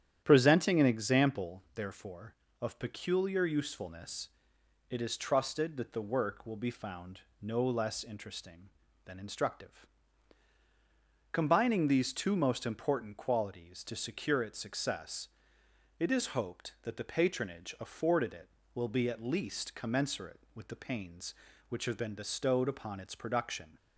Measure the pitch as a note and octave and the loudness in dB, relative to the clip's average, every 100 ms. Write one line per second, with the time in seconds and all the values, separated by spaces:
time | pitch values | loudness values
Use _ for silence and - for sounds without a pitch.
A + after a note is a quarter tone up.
0 | _ _ - C#3 B2+ E3 G3+ F3 C3+ A2+ | _ _ 10 10 12 8 6 6 6 4
1 | G#2 C3 C#3 C3 F2 F#2 - - G2+ - | 4 6 6 2 -8 -10 -14 -8 -8 -8
2 | G2+ F2 G#2 _ _ _ A#2 - B2 - | -12 -12 -16 _ _ _ -6 -4 -8 -6
3 | - F#3 F#3+ F#3+ F3 D3 C#3 - F#2 E2 | 0 2 2 2 2 2 0 -6 -8 -8
4 | - - - _ _ _ _ _ _ B2 | -10 -10 -12 _ _ _ _ _ _ -4
5 | A#2 - - C3+ C3 - D#3+ C#3+ A2+ A2+ | -4 -4 2 2 2 -2 -2 -2 -4 -4
6 | G#2 B2+ G#2 - A#2 A2 B2 - G#2 F2+ | 0 0 0 -4 -10 -4 -4 -4 -10 -8
7 | F2+ G2 - _ G#2 A#2 B2+ A#2+ A2 - | -12 -16 -20 _ -2 0 2 0 -2 -4
8 | B2+ G#2 G#2+ - F#2+ E2+ G2 _ _ _ | -10 -12 -12 -12 -14 -20 -20 _ _ _
9 | - F#2 G#2 - C3+ - F#2+ - - _ | -16 -12 -10 -2 -2 -2 -18 -20 -20 _
10 | _ _ _ - _ _ _ _ _ _ | _ _ _ -20 _ _ _ _ _ _
11 | _ _ _ - D3+ F3 B3 G#3+ D3+ C#3 | _ _ _ 0 4 6 6 2 4 4
12 | B2 - F#3+ G3+ C#3 B2 B2 G#2+ - C3+ | 2 -2 0 2 2 2 -4 -2 -2 -2
13 | G#2+ G#2 - A#2+ G2+ F2+ E2+ F2 - A2 | -4 -8 0 0 0 -8 -18 -16 -10 -8
14 | - - - C#3 G#2+ - G2+ - - F2 | -8 -6 0 0 0 -8 -10 -4 -4 -4
15 | - - - _ _ _ _ _ _ _ | -6 -12 -12 _ _ _ _ _ _ _
16 | E3+ C4 A#3 C3+ F#2 F2+ - - - A2 | 0 0 0 -2 -4 -8 -18 -10 -10 -8
17 | A2+ - F3+ - G2+ E2+ F2+ - A#2 - | -4 2 2 0 -8 -8 -14 -12 -14 -2
18 | D#3+ E3+ A#2 E2+ - _ _ B2 A#2+ B2+ | 2 2 0 -6 -20 _ _ -4 0 2
19 | A#2+ A2 A#2 F3+ B2 - - - A#2 B2+ | 0 -2 -2 -2 -2 -8 -10 -6 0 0
20 | C#3+ - E2+ - _ - - A2+ - A#2+ | 0 -4 -10 -14 _ -18 -12 -12 -6 -8
21 | F2+ F2 - - - - _ A#2 - G#2+ | -8 -12 -14 -14 -20 -20 _ -4 -4 -4
22 | A2+ G2+ G#2 - C3+ B2+ B2+ C3+ A2 G2 | -4 -6 -8 -2 2 2 2 -4 -8 -8
23 | F#2+ - A#2 A#2+ - - D#2+ E2 _ | -10 -10 -2 -2 -2 -10 -10 -20 _